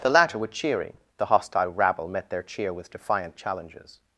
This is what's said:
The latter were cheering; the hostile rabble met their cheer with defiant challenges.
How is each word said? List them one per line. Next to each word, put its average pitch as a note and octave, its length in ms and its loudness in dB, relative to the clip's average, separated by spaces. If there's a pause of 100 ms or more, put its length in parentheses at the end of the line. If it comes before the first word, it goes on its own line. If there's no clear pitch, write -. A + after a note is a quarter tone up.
The C3 80 2
latter D#3 300 6
were A2 80 -2
cheering; G#2+ 460 -4 (240)
the G#2 80 0
hostile F#2+ 460 2
rabble F#2 360 0
met F#2 220 -6
their F2+ 140 -4
cheer G2+ 280 -6
with F2 180 -10
defiant F#2 460 -4
challenges. F2 640 -10 (180)